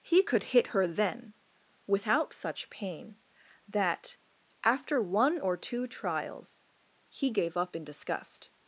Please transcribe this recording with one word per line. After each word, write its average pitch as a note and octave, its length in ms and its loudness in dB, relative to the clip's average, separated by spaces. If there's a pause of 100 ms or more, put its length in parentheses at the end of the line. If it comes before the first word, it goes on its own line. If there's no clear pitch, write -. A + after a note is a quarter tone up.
He F#4 220 6
could - 200 2
hit - 240 4
her F#3+ 200 2
then F3 460 -2 (540)
without G#3+ 460 2
such - 360 -6
pain F#3 480 -10 (500)
that G3 500 -2 (460)
after C4 380 2
one A3 380 2
or F3+ 180 0
two B3 300 -4
trials - 760 -6 (460)
he C4+ 220 -2
gave F3 260 0
up F3 180 -2
in E3 100 -6
disgust. - 640 -8 (160)